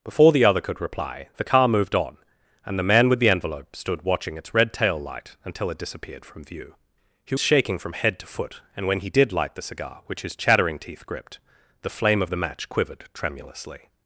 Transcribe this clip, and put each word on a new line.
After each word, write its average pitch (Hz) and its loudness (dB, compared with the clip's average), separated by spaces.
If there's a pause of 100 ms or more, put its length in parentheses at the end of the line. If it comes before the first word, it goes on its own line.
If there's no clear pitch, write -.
Before 151 6
the 135 4
other 92 6
could - -6
reply 69 -8 (100)
the - -6
car 131 4
moved 104 2
on 76 -2 (480)
and 98 -4
the 95 -2
man 117 6
with 123 4
the 117 4
envelope 80 -2
stood 85 -6
watching 87 -2
its - -14
red 113 2
tail 92 0
light 67 -12 (100)
until 92 -6
it 82 -8
disappeared - -14
from - -16
view. 73 -14 (500)
He - -2
shaking 127 2
from - -10
head - -2
to - -16
foot, - -8 (160)
and 101 -6
when 95 2
he 95 -8
did 123 4
light 76 -2
the 73 -10
cigar 71 -12
which - -8
his - -10
chattering 92 2
teeth - -14
gripped, - -12 (420)
the 95 -6
flame 107 2
of 90 -2
the 90 -2
match 85 -6
quivered - -4
tremulously. 71 -10 (160)